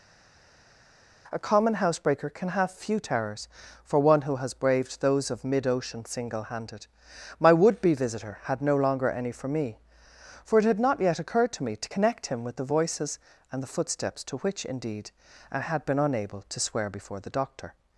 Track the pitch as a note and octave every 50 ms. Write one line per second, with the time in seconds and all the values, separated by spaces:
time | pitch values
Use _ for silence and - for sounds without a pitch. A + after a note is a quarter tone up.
0 | _ _ - _ _ _ _ _ _ _ _ _ _ _ - _ - - - _
1 | - _ - - _ - - E3 - - A3 G#3 F#3 F3+ A3 F3+ G3 E3+ D#3+ -
2 | - D#3 C#3+ - - D3 _ - F#3+ F3+ E3+ G3+ F#3+ F3+ - - - - G#3+ G#3+
3 | - - C3+ A#2 A2 G#2 G#2 - - - - - - - - - _ - - D3
4 | C#3 D#3 D#3 D3 C3 D3 C#3 B2+ C#3 B2 - _ - C3+ C3 C3 B2+ - - -
5 | - C#3 C#3 C#3 C3+ - B2+ - - C3 C#3 C3+ B2+ C3 B2+ B2+ - - - A#2
6 | A2 - - B2+ A#2+ A#2 A2+ A2 G#2+ - A#2 A2+ A2+ G#2+ A2+ G2+ - _ _ _
7 | _ - - - - - - _ D#3+ E3 E3+ E3 F#3 A#3 G3+ - - F3 D#3 C3
8 | C3 A#2 A2 G#2+ - G#2+ G2 - - - C3+ B2 C#3+ D3 C#3+ C#3 C3+ C3+ C3+ C3
9 | C3 B2+ - B2 B2 B2 A#2 - - C3 D3 D#3 D3 A#2 G#2+ _ _ _ _ _
10 | - - - - - - - - _ - A3 A3 G#3 A3+ A3 G3 A#3+ C4+ C#4 -
11 | F#3 F3+ D#3+ - D#3+ - - A#3 A#3+ A#3+ - - C#3+ A#2 G#2+ - - - - G3+
12 | G#3 A3+ A#3 - - - C#3 A#2 A#2 B2 A#2+ - C3+ C3+ C#3+ D#3 E3 E3 - -
13 | D#3 C#3 - - _ - - _ _ _ - C3 C3 - - F3+ D#3+ - - -
14 | - G2 - - - - - B2+ - G3 G3 - - - C3 B2+ A2+ A#2 G#2+ G#2+
15 | G2+ - _ _ _ - - - - - - C3+ - D#3+ E3 D3 - - C3+ C#3
16 | D3 D3 C3 A2 G2+ G2 - G2+ - _ - A#2+ - - - A#2+ G#2+ G2+ G2 G2+
17 | - - G2+ G2 - A#2 - C3+ C3+ - _ - - E2+ - _ _ _ _